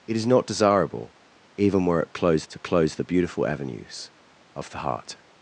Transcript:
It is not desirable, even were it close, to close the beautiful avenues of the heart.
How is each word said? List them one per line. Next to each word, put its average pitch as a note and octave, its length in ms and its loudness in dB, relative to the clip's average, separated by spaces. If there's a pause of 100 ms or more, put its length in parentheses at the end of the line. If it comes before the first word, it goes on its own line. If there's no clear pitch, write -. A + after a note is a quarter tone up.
It A2+ 80 -2
is A2 120 0
not B2 200 4
desirable, F#2+ 680 2 (420)
even G2 280 2
were E2+ 160 2
it - 80 -4
close, E2 400 0
to - 100 -18
close E2 360 0
the - 100 -6
beautiful F2 420 0
avenues C2 640 -8 (440)
of D2 160 -12
the - 80 -12
heart. B1+ 400 -8 (240)